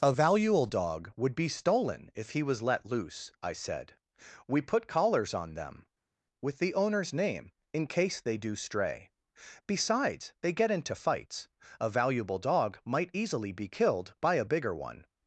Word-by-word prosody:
"A 140 - +8
valuable 195 - +6
dog 85 -2 -2
would 130 +2 0
be 165 0 +1
stolen - - +1
if 110 +1 -9
he 150 +4 0
was 135 -6 -1
let 125 - +1
loose," 115 -10 -5
I - - -3
said. - - -7 0.5
"We 145 +3 +3
put 225 +10 0
collars 160 - +3
on 80 -2 -5
them, 80 -4 -11 0.5
with 140 +1 -4
the 175 +1 +1
owner's 200 -2 +1
name, 195 +2 -1 0.2
in 155 0 -1
case 175 +5 +1
they 115 -2 -1
do 110 0 -5
stray. - - -3 0.6
Besides, 225 +6 +1
they 175 +1 +2
get 225 +6 +3
into 190 -8 -1
fights - - -3 0.3
a 110 - +1
valuable 120 -4 +1
dog 95 - +2
might 155 +9 0
easily 185 - -2
be 100 +1 -8
killed - - +1
by - - +4
a - - +2
bigger - - 0
one." - - -11
140 Hz, 170 wpm, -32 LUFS, 110-185 Hz, 0.6 s, A